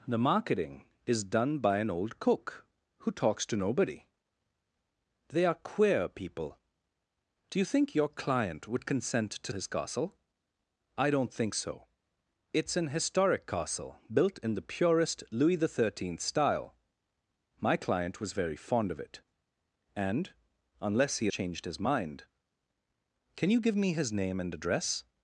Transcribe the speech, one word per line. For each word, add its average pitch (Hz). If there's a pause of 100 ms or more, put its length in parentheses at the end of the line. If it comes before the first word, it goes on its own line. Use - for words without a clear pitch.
The 120
marketing 120 (200)
is 113
done 120
by 101
an 107
old 92
cook, - (360)
who 226
talks 110
to -
nobody. 107 (1200)
They 170
are 170
queer 170
people," 82 (920)
"Do 185
you 196
think 277
your 147
client 110
would 113
consent 117 (140)
to -
his 98
castle?" 120 (800)
"I 139
don't 135
think 107
so. - (680)
It's 156
an 170
historic 165
castle, 78 (140)
built 156
in 113
the 95
purest 165
Louis 151
the 156
Thirteenth. 98
style. 101 (840)
My 131
client 90
was 98
very 82
fond 110
of 71
it; - (720)
and, 104 (480)
unless 110
he 113
changed 90
his 82
mind," 98 (1120)
"Can 165
you 233
give 220
me 196
his 151
name 95
and 87
address?" 85 (200)